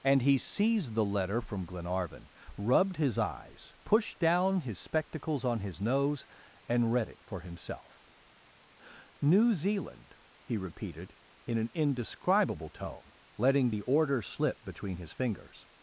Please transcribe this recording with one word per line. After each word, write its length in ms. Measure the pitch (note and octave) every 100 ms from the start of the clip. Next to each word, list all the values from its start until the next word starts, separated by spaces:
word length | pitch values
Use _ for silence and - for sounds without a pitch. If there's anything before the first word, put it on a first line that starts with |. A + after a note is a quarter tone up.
And 180 | C#3 C3+
he 160 | B2+ C#3
seized 580 | - - A3 A3+ C3+
the 100 | A2
letter 360 | G2+ G2+ F#2 A2
from 240 | - G2
Glenarvan, 640 | F2 F2+ E2+ F#2 F2 C#2+ A#1 - - -
rubbed 400 | G#2 C#3 G3 F3
his 200 | C#3+ G#2
eyes, 580 | F#2+ B1+ A1 - - -
pushed 360 | - A3+ - -
down 420 | E3 F3 F#3+ F#3+
his 180 | B2 G2
spectacles 680 | - D#3 - D#3 - C#3+
on 140 | B2 A#2
his 220 | G2 E2
nose, 440 | G#2+ C3+ C#3+ D3 - - - - -
and 240 | A#2+ A#2
read 180 | A#2+ D#2
it 120 | -
for 160 | - F#2
himself. 680 | E2+ F2 - - - - - - - - - - - - - - - -
"New 320 | C#3+ F#3+ A#3+
Zealand!" 640 | F#3 F3 G#3 E2 B1 - - - -
he 140 | - A2
repeated 580 | F#2 - G2 D#2 F#2 - - -
in 120 | - A2+
an 120 | A2+
indescribable 960 | E3+ D3 B2 A2 - - G3 G3+ D#2 D#2+
tone, 420 | - F#2+ - - - - -
letting 340 | B2 C3+ B2+
the 120 | G#2+
order 380 | G2+ D3 D3+ C3+
slip 420 | - - D3+ -
between 340 | - - G2 F2
his 160 | E2
fingers. 540 | - B2+ G2 - - - -